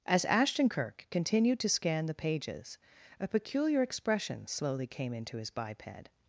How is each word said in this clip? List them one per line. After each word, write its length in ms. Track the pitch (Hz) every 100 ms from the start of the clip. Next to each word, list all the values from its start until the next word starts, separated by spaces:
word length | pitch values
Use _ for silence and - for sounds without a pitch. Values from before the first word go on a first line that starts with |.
As 200 | - 180
Ashton 440 | - 214 277 - 262
Kirk 380 | - 113 - -
continued 480 | 175 165 220 233 254
to 100 | 208
scan 360 | - 175 160 160
the 80 |
pages, 640 | 156 160 156 - 76 - - _ - - -
a 80 | 190
peculiar 540 | 214 214 269 311 285
expression 680 | 254 - - 214 - 117 104
slowly 400 | - 147 131 127
came 260 | - 127
into 240 | 117 113 117
his 120 | 113
biped. 600 | - 110 107 - 95 - _